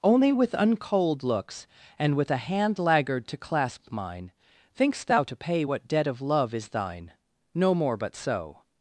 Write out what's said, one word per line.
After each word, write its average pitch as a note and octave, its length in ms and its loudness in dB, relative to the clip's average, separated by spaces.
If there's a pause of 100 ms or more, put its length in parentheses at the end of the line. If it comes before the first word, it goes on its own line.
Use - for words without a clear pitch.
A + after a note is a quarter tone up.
Only C4 300 6
with B3 220 2
uncold F#3 680 2
looks, A#2 440 -2 (300)
And D3 180 2
with C#3+ 160 0
a C3 60 2
hand G3 420 -2
laggard C#3+ 480 2
to - 100 -10
clasp - 540 -4
mine, F2+ 400 -8 (420)
Think'st - 340 -2
thou D3 160 2
to B2+ 120 -8
pay E3 300 -2
what C#3 240 -4
debt D#3 200 0
of B2+ 140 -4
love C#3 320 0
is A2 160 -6
thine? F2 440 -6 (420)
No F#3 180 2
more C#3+ 240 0
but G#2 180 -6
so? F2 480 -6 (180)